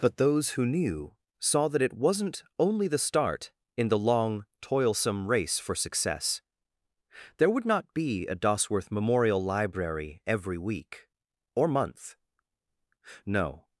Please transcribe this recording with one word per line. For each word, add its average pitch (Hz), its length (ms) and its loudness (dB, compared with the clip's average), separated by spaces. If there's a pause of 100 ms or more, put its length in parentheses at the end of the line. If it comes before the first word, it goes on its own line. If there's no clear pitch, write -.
But 123 160 2
those 147 340 2
who 127 140 0
knew 120 500 -2 (220)
saw 151 300 0
that 147 140 2
it 131 120 0
wasn't 190 480 0 (160)
only 202 300 2
the 147 100 0
start 131 540 -2 (260)
in 117 120 0
the 107 100 4
long 110 460 2 (140)
toilsome 107 680 0
race 107 320 0
for - 160 -4
success. - 680 -4 (960)
There 165 140 6
would 240 140 -2
not 220 280 0
be 123 320 -2
a 95 100 -4
Dosworth 104 540 0
Memorial 107 540 2
Library 87 840 -4
every 92 320 -2
week 87 500 -8 (480)
or 143 120 2
month. 135 480 -4 (1120)
No. 85 400 -2 (140)